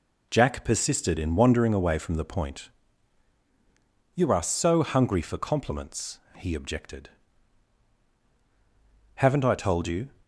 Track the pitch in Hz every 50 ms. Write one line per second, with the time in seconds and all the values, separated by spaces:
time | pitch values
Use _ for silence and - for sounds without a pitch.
0 | _ _ _ _ _ _ - 110 120 135 - - - - 117 - - - 143 -
1 | - 90 82 80 78 80 82 92 120 127 120 120 117 113 107 98 87 85 80 78
2 | - - 85 78 76 - - 90 78 69 69 - - - _ _ _ _ _ _
3 | _ _ _ _ _ _ _ _ _ _ _ _ _ _ _ _ _ _ _ _
4 | _ _ _ 175 180 135 104 87 85 - - - - 170 170 165 143 - - 131
5 | 127 - 101 87 78 - 90 - - - - 95 - - 76 71 69 69 - -
6 | - - - - _ _ _ - - 92 82 73 67 69 82 76 - - - 67
7 | 67 - _ _ _ _ _ _ _ _ _ _ _ _ _ _ _ _ _ _
8 | _ _ _ _ _ _ _ _ _ _ _ _ _ _ _ _ _ _ _ _
9 | _ _ _ - - 131 135 147 131 127 104 - - 104 87 85 82 85 85 92
10 | 131 143 - _ _